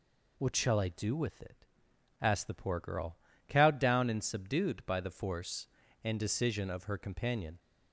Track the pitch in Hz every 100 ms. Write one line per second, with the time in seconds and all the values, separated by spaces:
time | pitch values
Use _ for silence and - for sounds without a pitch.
0 | _ _ _ _ 131 - 127 107 92 -
1 | 107 151 135 - - - - _ _ _
2 | _ _ 110 101 - 98 98 87 - 90
3 | 82 - _ _ - 143 156 139 127 123
4 | 123 110 - 104 95 143 196 98 - 92
5 | 90 - 98 85 87 - - _ _ _
6 | 113 110 107 - 120 101 95 90 - 101
7 | 104 92 120 120 80 85 _ _ _